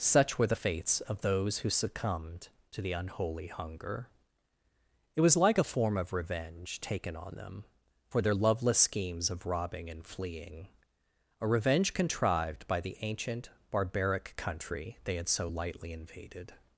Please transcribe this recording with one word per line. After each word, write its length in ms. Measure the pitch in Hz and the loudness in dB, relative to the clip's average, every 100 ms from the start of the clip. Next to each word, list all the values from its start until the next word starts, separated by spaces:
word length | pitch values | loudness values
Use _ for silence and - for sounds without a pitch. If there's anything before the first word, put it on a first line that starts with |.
Such 360 | - 143 135 - | 6 6 6 2
were 80 | 110 | 2
the 80 | |
fates 480 | - 104 80 - - | 2 0 -2 -2 -2
of 220 | - 104 | -2 -2
those 360 | 101 95 101 - | 2 2 2 0
who 120 | 110 | 0
succumbed 800 | - 104 - 110 85 80 85 - _ _ | 0 -2 -2 -2 -2 -6 -12 -16 _ _
to 100 | - | -6
the 120 | 92 | -2
"unholy 560 | 87 90 - 87 80 85 | -2 -4 -2 -2 -2 -6
hunger." 580 | - 82 80 92 110 123 _ _ _ _ _ _ _ _ _ _ - | -8 -8 -8 -6 -6 -8 _ _ _ _ _ _ _ _ _ _ 4
It 60 | |
was 120 | 165 | 6
like 240 | 165 190 226 | 8 6 6
a 140 | - | 2
form 240 | - 110 101 | 2 2 2
of 160 | 87 | 0
revenge 680 | 90 85 85 82 85 90 - | -2 -2 -4 -6 -10 -10 -10
taken 380 | - 98 90 82 | -6 -4 -4 -8
on 180 | 87 | -10
them, 300 | - 95 95 - _ _ _ _ | -10 -10 -12 -14 _ _ _ _
for 140 | 120 | 2
their 140 | 104 | 4
loveless 420 | 101 110 113 120 113 | 6 4 4 4 4
schemes 540 | - 107 92 85 85 | 2 2 -4 -2 -4
of 160 | 87 87 | -4 -2
robbing 420 | 87 87 85 82 | -2 -2 -6 -10
and 160 | 80 | -12
fleeing; 640 | - - 92 82 82 78 - _ _ _ _ _ _ _ | -12 -8 -6 -6 -10 -14 -16 _ _ _ _ _ _ _
a 60 | 107 | 2
revenge 480 | 117 131 147 196 | 4 4 4 4
contrived 720 | - 175 - 107 85 80 78 - | 0 0 2 2 2 0 -6 -2
by 120 | 90 | -2
the 200 | 92 - | -2 -6
ancient, 480 | 107 107 - 117 - - _ | -6 -4 -4 -6 -8 -20 _
barbaric 640 | 104 92 98 95 95 - - | -2 0 2 2 2 -4 -6
country 600 | - 82 - 82 80 - | -4 -6 -6 -6 -6 -8
they 100 | - | -4
had 140 | 90 85 | -2 0
so 200 | - 85 | 0 0
lightly 460 | 82 87 - 85 | -2 -4 -6 -10
invaded. 600 | 80 80 92 69 90 90 - _ | -10 -12 -14 -14 -14 -14 -18 _